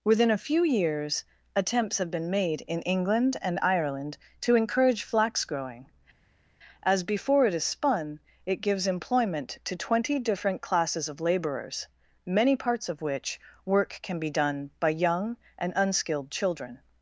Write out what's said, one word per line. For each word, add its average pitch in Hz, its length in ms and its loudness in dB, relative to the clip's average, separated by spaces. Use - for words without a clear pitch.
Within 226 280 6
a 214 160 0
few 320 180 2
years 160 640 0
attempts 226 400 0
have 180 120 -2
been 165 220 -4
made 180 300 0
in 170 220 -4
England 208 580 2
and 180 200 -2
Ireland 151 560 -2
to 240 160 2
encourage 233 480 2
flax 226 400 0
growing, 131 480 -8
as 185 220 2
before 247 440 4
it 180 60 2
is 160 120 -2
spun 160 540 -2
it 185 180 -2
gives 196 240 0
employment 185 760 -2
to 185 100 -6
twenty 233 440 0
different 202 420 -2
classes 165 480 0
of 147 100 -10
laborers, 160 640 -2
many 226 300 4
parts 240 320 -2
of 160 140 -6
which 139 400 -6
work 190 360 0
can 175 180 -6
be 156 100 -2
done 143 400 -2
by 165 80 2
young 175 480 0
and 180 180 -4
unskilled 165 540 -2
children. 139 500 -4